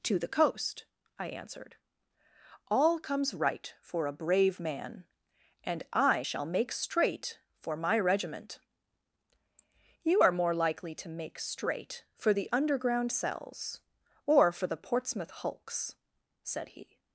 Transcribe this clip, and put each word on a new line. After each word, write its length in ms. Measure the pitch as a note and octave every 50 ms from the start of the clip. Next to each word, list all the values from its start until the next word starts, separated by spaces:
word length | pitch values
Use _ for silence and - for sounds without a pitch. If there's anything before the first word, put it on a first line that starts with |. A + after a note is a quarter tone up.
| -
'To 160 | - G#3 E3+
the 80 | -
coast,' 580 | - - - D#4 B3+ - - - - - - - _ _ _ _ _ _ -
I 80 | F#3
answered. 500 | E3 - F#2 - - - - - - - _ _ _ _ _ _ _ _ _ _ _ _ _ - - - - _
'All 320 | _ G#3 B3 D4 E4 E4+ D#4+
comes 340 | E4 - C#4 C#4+ C#4 C4+ G#3
right 400 | D3 D3+ C3+ - - - - - _
for 240 | _ - - E3+ D3+
a 80 | C#3+ C#3+
brave 460 | - E3 D#3+ F3+ G3 G3 F#3+ F3+ -
man, 460 | E3+ D#3+ C#3+ C3+ - - - F3+ - _ _ _ _ _ _ _ _ _ _ _ _
and 200 | F#3 F3 - - _ -
I 300 | A3 C4 C4+ G3 C3
shall 240 | C3+ - - D3+ D3
make 260 | D#3+ F3 F#3 B3 -
straight 680 | - - - - - E4 E4 G3+ D#3 - - - - _ _ _ _ _
for 180 | - E3 D#3
my 220 | D#3+ E3 E3+ G3+ A3+
regiment.' 600 | F#3+ F3+ F#3+ G3+ F3+ D#3+ C#3+ F#2 G#3 - - - _ _ _ _ _ _ _ _ _ _ _ _ _ _ _ _ _ _ _ _ _ _ _ _ _ _ _ _
'You 200 | _ D#4+ F4 G#4
are 100 | G4 F#3+
more 220 | F3 F3+ F3 E3+ E3+
likely 400 | E3 E3 D#3+ D#3+ - - E3 D#3
to 140 | - - E3+
make 300 | D#3+ E3 D#3+ - _ -
straight 680 | - - - - - E3+ - - - _ - - _ _ _
for 200 | _ - A3 G3+
the 160 | G3+ F#3+ -
underground 600 | - C4 D4 D4+ C#4+ B3+ - B3 A#3+ A#3+ A#3+ A#3+
cells, 680 | - - - D3 F2+ - - - - - - - - - _ _ _ _ _ _ _ _ _
or 260 | - D4+ D4 G3 F3
for 160 | E3+ - F#3+
the 100 | F3 E3
Portsmouth 540 | - - - A#3+ B3 - - - G#3+ E3 -
hulks,' 640 | - - - - - - _ - - - - - - _ _ _ _ _ _ _ _ _ _
said 260 | - - - - -
he. 300 | - - - _ _ _ _ _